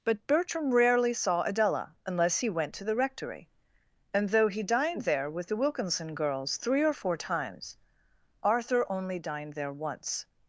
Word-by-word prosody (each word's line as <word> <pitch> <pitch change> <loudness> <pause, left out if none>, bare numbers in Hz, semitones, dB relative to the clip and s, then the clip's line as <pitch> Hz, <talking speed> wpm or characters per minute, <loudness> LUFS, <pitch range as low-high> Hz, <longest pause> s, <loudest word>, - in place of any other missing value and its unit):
But 225 -2 0
Bertram 315 -2 +1
rarely 245 0 +6
saw 180 -7 +1
Adela 210 -6 0
unless 175 -1 +2
he 245 - 0
went 165 -7 -2
to 195 - -9
the 220 0 0
rectory, 265 +2 -3 0.6
and 200 0 +2
though 220 0 +6
he 215 +1 -4
dined 270 - +1
there 140 +1 0
with 175 +2 -6
the 215 - -2
Wilkinson 210 - -1
girls 140 -3 -1
three 265 +5 +1
or 310 -1 +4
four 180 - -2
times, - - -5 0.7
Arthur 240 +2 +2
only 185 -1 -4
dined 150 -2 -7
there 145 -1 -5
once. 150 +1 -4
205 Hz, 165 wpm, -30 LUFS, 165-245 Hz, 0.7 s, rarely